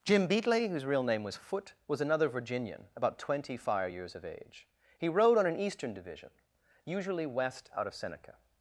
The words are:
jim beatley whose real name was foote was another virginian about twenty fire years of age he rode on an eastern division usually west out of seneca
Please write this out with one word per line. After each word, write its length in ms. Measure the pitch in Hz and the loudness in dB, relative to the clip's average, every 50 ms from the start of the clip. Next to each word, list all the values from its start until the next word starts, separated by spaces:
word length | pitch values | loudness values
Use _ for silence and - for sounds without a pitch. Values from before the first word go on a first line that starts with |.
| _ | _
jim 240 | - 208 202 190 | 6 6 6 6
beatley 400 | 156 196 226 214 247 226 233 233 | 4 2 2 4 2 2 2 2
whose 160 | 208 180 147 131 | 0 -2 -2 0
real 200 | 135 143 135 127 | 2 2 2 4
name 200 | 123 110 107 104 | 2 0 0 0
was 140 | 101 - | -6 -8
foote 360 | - - - 190 196 - - - _ _ - | -10 -8 -6 -6 -6 -6 -10 -20 _ _ -4
was 120 | 147 139 | -2 -2
another 280 | 147 147 156 151 160 139 | 2 0 4 4 2 2
virginian 560 | 120 127 123 113 123 123 123 101 76 - - - _ | 2 -4 -4 -2 -4 -4 -4 -4 -8 -12 -16 -16 _
about 240 | - 123 110 107 - | 0 0 0 0 -2
twenty 380 | - - 143 143 143 - 131 | -4 -2 -2 -2 -2 -6 -8
fire 320 | 117 - - 107 98 95 | -4 -2 0 0 0 0
years 280 | 92 90 90 90 87 - | -2 -4 -6 -8 -8 -10
of 120 | 90 87 | -10 -10
age 400 | 85 78 - - - - - - _ _ _ _ _ _ _ | -10 -10 -12 -14 -18 -20 -20 -20 _ _ _ _ _ _ _
he 100 | 165 170 | -4 0
rode 300 | 160 196 220 233 240 220 | 4 6 6 6 6 6
on 80 | 190 | 4
an 120 | 175 165 - | 4 2 0
eastern 360 | 196 202 - - - 123 101 | -2 -4 -4 -6 -8 -8 -8
division 340 | 95 90 90 78 - - - _ _ _ _ _ _ _ _ _ _ _ | -8 -10 -12 -14 -14 -16 -20 _ _ _ _ _ _ _ _ _ _ _
usually 400 | 147 175 202 180 196 185 170 160 | -6 -6 -4 -2 -2 -2 -2 -2
west 460 | 143 120 127 127 127 - - _ - - | -2 0 0 0 0 -2 -6 _ -8 -4
out 120 | - 104 | -2 -2
of 80 | 101 - | -2 -4
seneca 400 | - - 92 80 - - - - _ _ _ _ _ | -6 -8 -8 -8 -10 -16 -20 -20 _ _ _ _ _